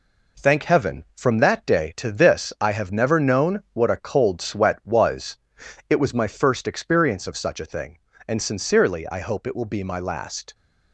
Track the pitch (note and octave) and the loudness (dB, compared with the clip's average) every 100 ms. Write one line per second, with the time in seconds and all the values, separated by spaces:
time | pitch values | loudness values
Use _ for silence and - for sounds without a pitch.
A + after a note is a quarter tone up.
0 | _ _ _ - C#3 D3+ - E3+ F#2+ C2+ | _ _ _ 0 2 2 4 2 2 -6
1 | - - B2+ A2+ D3 G#3+ - F#2 D#2 - | -16 -2 0 4 4 2 0 0 0 -6
2 | A#2 G#2 E3 - - - G#2+ G#2 F#2+ G#2 | -8 4 4 4 -4 -4 -2 -2 -4 -2
3 | B2+ D#3+ C3+ B2+ D#3+ G#3 _ A#2 A#2 F#2+ | 2 2 2 2 0 -4 _ -2 0 0
4 | - C#3+ A2 F2 - G2+ G#2 - - A2+ | 0 2 2 0 -8 0 2 0 -2 2
5 | F2+ C2 - - _ _ - - _ D3+ | 2 0 -12 -18 _ _ -20 -20 _ 0
6 | B2+ A#2+ G#2+ - C#3 B2 A2 - - E3 | 2 0 -4 0 0 0 -6 -8 -2 0
7 | D#3 F#2+ - - E2+ - D#2+ E2+ C#2+ D#2 | 2 -2 -8 -8 -8 -8 -10 -8 -10 -14
8 | _ _ - A2 - G2+ - G#3+ C#3+ E2+ | _ _ -8 -6 -6 -8 0 2 2 -2
9 | D#2+ F#2 F2 G2 B2+ A#2+ A2+ G#2+ F#2 F2+ | -8 -8 -6 -6 -6 -8 -6 -6 -6 -6
10 | F2+ D#2 - - - _ _ _ _ | -6 -8 -8 -14 -16 _ _ _ _